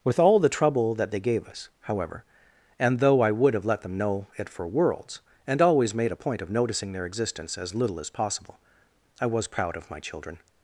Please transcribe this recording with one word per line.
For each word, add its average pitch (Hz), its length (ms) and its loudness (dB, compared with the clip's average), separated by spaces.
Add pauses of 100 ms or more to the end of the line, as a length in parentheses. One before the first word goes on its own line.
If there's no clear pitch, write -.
With 131 160 2
all 196 200 8
the 156 100 4
trouble 127 460 2
that 107 160 -2
they 107 80 -2
gave 110 280 0
us, - 220 -16 (120)
however, 92 420 -4 (560)
and 123 200 2
though 139 220 6
I 107 100 4
would 120 220 4
have 101 120 -2
let 110 160 0
them 92 160 -8
know 101 300 -2 (100)
it 104 120 -8
for 87 180 -8
worlds, 127 540 -2 (240)
and 139 160 0
always 143 320 4
made 117 180 0
a 90 40 -4
point 123 280 -6
of 87 80 -10
noticing 110 420 -2
their 92 140 -6
existence 92 520 -8
as 92 160 -10
little 107 260 -2
as 76 100 -10
possible, - 500 -6 (600)
I 123 60 0
was 113 220 -2
proud 85 280 -4
of 82 140 -14
my 76 100 -12
children. 80 380 -12 (260)